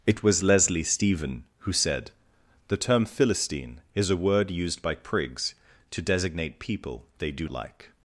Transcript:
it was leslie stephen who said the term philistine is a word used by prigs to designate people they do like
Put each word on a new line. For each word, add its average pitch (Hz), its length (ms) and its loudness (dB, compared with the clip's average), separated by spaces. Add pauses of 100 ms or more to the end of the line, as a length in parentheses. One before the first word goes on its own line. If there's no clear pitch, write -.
it 107 160 2
was 98 180 4
leslie 92 420 4
stephen 76 600 0 (160)
who - 120 -4
said 71 380 -2 (600)
the 101 80 0
term 120 280 2
philistine 71 760 -2 (120)
is 101 160 0
a 95 80 2
word 98 320 2
used 87 320 -4
by 80 140 -2
prigs 65 580 -4 (380)
to - 100 -6
designate 85 580 -2
people 69 480 -8 (120)
they 78 100 -4
do 76 200 -6
like - 400 -12 (180)